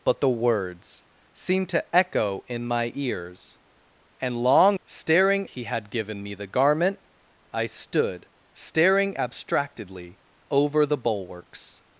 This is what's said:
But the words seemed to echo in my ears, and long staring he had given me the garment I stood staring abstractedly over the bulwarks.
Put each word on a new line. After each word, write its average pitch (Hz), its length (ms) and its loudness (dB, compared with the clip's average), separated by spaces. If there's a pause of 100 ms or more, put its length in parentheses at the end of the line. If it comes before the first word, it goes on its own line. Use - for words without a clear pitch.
But 123 180 2
the 135 80 4
words 110 720 -2 (300)
seemed 185 360 -2
to - 260 -2
echo 110 520 2
in 120 180 -4
my 120 280 -2
ears, 95 640 -6 (600)
and 120 240 -2
long 170 420 6
staring 196 640 2
he 123 200 -10
had 107 260 -6
given 104 320 -4
me 101 120 -8
the 98 120 -8
garment 151 520 2 (540)
I 113 140 -2
stood 107 600 -2 (260)
staring 190 640 2
abstractedly 107 1000 -6 (300)
over 147 360 2
the 143 120 -2
bulwarks. 98 880 -6 (160)